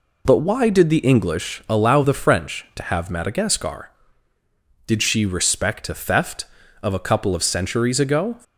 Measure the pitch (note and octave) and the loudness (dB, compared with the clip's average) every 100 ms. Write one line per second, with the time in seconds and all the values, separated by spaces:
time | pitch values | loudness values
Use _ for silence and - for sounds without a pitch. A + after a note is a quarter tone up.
0 | _ _ - A#2 D#3+ B3 A3+ F#3+ E3 D#3+ | _ _ 4 4 4 0 2 4 4 4
1 | B2+ B2+ F2 D#2+ - - - A2 A2 C#3+ | 4 2 2 -6 -8 -12 -2 2 4 4
2 | C#3 C3 - G#2 D2+ - - - - F2+ | 2 2 2 2 0 -12 -14 -14 -4 -4
3 | F2+ E2+ F2+ F#3 G#3+ - - C#2+ - _ | -4 -6 -4 -4 -2 -2 -4 -8 -18 _
4 | _ _ _ _ _ _ _ _ - A2 | _ _ _ _ _ _ _ _ -4 0
5 | - A2+ G#2 F2+ - - F#2 - - D#2+ | 0 0 0 0 -2 0 -2 -4 -10 -8
6 | - F#2 E3+ - - - - _ G#2 F#2+ | 0 0 0 -10 -14 -18 -20 _ -4 -4
7 | - A2 G#2 F2 - F#2 F#2 A#2+ A#2+ B2+ | 0 0 0 0 -2 -2 -2 0 0 0
8 | C#3 D3 G#3 A#3+ _ | 0 0 -2 -8 _